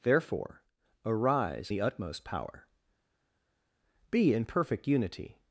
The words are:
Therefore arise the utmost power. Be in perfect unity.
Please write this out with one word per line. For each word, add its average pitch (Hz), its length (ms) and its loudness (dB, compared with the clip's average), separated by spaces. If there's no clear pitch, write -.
Therefore - 600 0
arise 110 640 0
the 101 140 -2
utmost 92 440 -4
power. - 420 -8
Be 202 240 4
in 113 120 2
perfect - 420 -2
unity. 127 520 -2